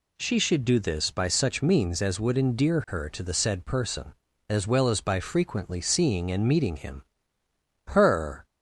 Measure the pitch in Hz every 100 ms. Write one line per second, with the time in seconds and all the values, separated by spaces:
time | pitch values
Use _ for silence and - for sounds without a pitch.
0 | _ _ - 233 - 160 120 120 95 78
1 | - - 92 - 131 - 147 185 90 85
2 | 98 92 113 123 135 117 147 165 - 87
3 | 76 - 90 87 113 95 - 131 117 -
4 | - - _ _ - 107 98 127 127 107
5 | - 95 - 175 175 107 87 90 - -
6 | 170 92 90 92 110 160 104 78 - 71
7 | _ _ _ _ _ _ _ _ - 196
8 | 196 87 78 71 - _